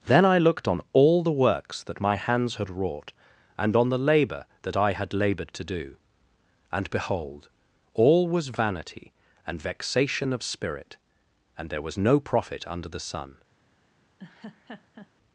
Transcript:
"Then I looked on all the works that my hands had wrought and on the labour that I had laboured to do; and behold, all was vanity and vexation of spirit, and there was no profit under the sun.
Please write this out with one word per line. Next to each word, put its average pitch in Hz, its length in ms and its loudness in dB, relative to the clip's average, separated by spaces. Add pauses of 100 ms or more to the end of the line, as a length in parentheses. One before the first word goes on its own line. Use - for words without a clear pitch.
"Then 175 200 8
I 185 140 4
looked 160 280 2
on 87 140 0 (120)
all 156 280 6
the 160 160 0
works 107 460 0
that - 180 -10
my 101 140 2
hands 120 400 -2
had 101 140 -6
wrought 87 420 -6 (460)
and 104 180 0
on 120 140 4
the 127 100 -2
labour 131 460 2 (180)
that 92 120 -6
I 101 180 2
had 98 200 -6
laboured 98 400 -2
to - 100 -10
do; 82 340 -8 (760)
and 92 180 -4
behold, 73 600 -6 (440)
all 160 340 4
was 170 200 -2
vanity 104 680 -6 (320)
and 82 160 -8
vexation 131 720 -2
of 120 80 -6
spirit, - 560 -8 (580)
and 80 140 -12
there 76 140 -6
was 80 160 -6
no 120 200 4
profit - 480 -4
under 85 220 -8
the 85 100 -10
sun. 69 380 -12 (2000)